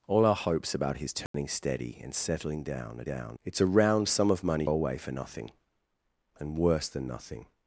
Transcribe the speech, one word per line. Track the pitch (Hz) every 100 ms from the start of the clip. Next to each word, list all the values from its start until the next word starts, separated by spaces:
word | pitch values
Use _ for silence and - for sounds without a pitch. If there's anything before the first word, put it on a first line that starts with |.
| -
All | 104
our | 110
hopes | 98 - 82 -
about | 71 69 67
his | 71
turning | - - 71 71
steady | - 71 64 60 -
and | 67
settling | - - 80 76 76
down | 69 67 57 58
are |
down. | 60 65 57 57
It's | - -
a | 95
round | 98 107 107 101
sum | - 104
of | 92
money | 87 78 76
away | 78 76 65
for | -
nothing, | 65 65 - 57 _ _ _ _ _ _ _ _ _
and | 73 78
worse | 85 80 -
than | 69 65
nothing. | 58 - 57 - _